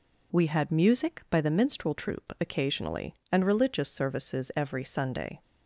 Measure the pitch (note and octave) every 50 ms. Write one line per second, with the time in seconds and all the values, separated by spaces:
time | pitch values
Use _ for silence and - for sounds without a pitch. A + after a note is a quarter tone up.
0 | _ _ _ _ _ _ - F3 E3+ D3+ D#3 D#3+ D3 C#3+ D#3+ D#3+ E3+ G#3+ A#3+ -
1 | - E4 _ - - _ - E3 D3 D3+ D#3 F#3 A#3+ C#4+ - - - D#3+ C#3+ -
2 | - - - - _ - - _ E3+ - - - C3+ C#3 - - - D#2 D#2+ -
3 | - - - _ _ _ - F#3 F#3 F#3+ G#3 A3 C4 C4 - - C#3+ - - -
4 | C#3 C3+ B2 C3 - - - C3 B2+ - - D3+ D3 C#3 - C3 C3 - - D3+
5 | C#3 C3 B2 - C#2 - - - _ _ _ _ _